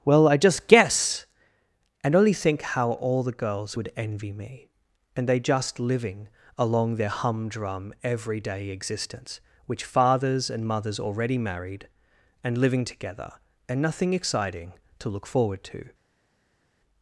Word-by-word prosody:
Well, 150 +2 +8
I 145 -1 +6
just 185 +5 +4
guess! 225 -1 +7 0.8
And 140 +4 +3
only 205 +2 +7
think 160 -4 +1
how 120 -2 -1
all 130 +2 -1
the 125 - -3
girls 105 -2 -6
would 115 - -6
envy 105 -2 -7
me 110 +6 -15 0.5
and 130 0 -2
they 125 -1 +3
just 130 -2 -1
living 110 -5 -4 0.3
along 115 -1 +1
their 110 -2 -2
humdrum, 110 -3 -5
everyday 110 -5 -5
existence 100 +2 -8 0.3
which - - -6
fathers 130 0 +2
and 110 0 -6
mothers 110 -2 -3
already 115 +5 -2
married 95 -4 -7 0.5
and 120 -1 -2
living 130 -1 +2
together, - - -10 0.4
and 125 +2 -2
nothing 160 +4 0
exciting 95 - -3 0.3
to - - -7
look 100 -1 -9
forward 105 -7 -1
to. - - -14
115 Hz, 140 wpm, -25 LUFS, 105-130 Hz, 0.8 s, Well